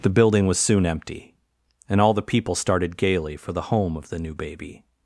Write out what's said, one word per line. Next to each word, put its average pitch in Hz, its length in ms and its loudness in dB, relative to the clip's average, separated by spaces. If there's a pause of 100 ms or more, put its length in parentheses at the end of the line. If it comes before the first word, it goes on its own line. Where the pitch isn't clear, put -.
The 101 80 2
building 104 380 4
was 92 100 2
soon 98 300 2
empty, - 480 -8 (520)
and 98 140 2
all 107 140 4
the 104 80 -2
people 107 320 -2
started 90 420 -2
gaily 82 400 -2
for - 160 -12
the 87 160 -6
home 95 260 -2
of 78 140 -12
the 87 80 -8
new 80 160 -8
baby. 76 500 -12 (220)